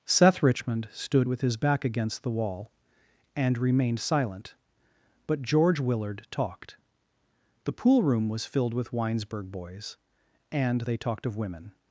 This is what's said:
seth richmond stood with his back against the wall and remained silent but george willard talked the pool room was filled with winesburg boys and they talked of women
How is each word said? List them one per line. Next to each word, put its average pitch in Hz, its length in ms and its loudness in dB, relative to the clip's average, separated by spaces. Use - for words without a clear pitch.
seth - 380 6
richmond 117 480 2
stood 127 380 2
with 123 140 -2
his 120 160 0
back 143 280 0
against 113 380 -4
the 123 80 -2
wall 107 400 -4
and 127 240 0
remained 127 420 2
silent 110 540 -2
but 156 160 -2
george 156 360 4
willard 110 520 -2
talked - 460 -6
the 135 80 -2
pool 254 300 4
room 113 260 2
was 110 160 -4
filled 123 280 -2
with 120 200 -4
winesburg 110 580 -4
boys 92 460 -12
and 123 320 0
they 117 160 -2
talked 113 280 -4
of 107 120 -4
women 101 360 -8